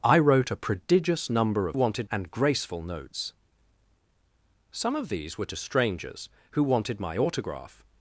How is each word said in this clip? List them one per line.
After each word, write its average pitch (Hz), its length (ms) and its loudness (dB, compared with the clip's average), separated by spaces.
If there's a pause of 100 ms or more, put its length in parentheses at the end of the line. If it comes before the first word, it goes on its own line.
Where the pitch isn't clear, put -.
I 127 140 8
wrote 139 320 6
a 117 60 -2
prodigious 170 720 0
number 110 380 2
of 85 100 -4
wanted 120 400 0
and 95 180 -4
graceful 117 540 -2
notes. 82 500 -10 (1400)
'Some 240 240 -4
of 262 160 -6
these 80 260 -6
were 101 140 -8
to 92 60 -10
strangers - 760 -2 (220)
who 151 100 0
wanted 120 380 0
my 85 180 -4
autograph. 95 640 -4 (180)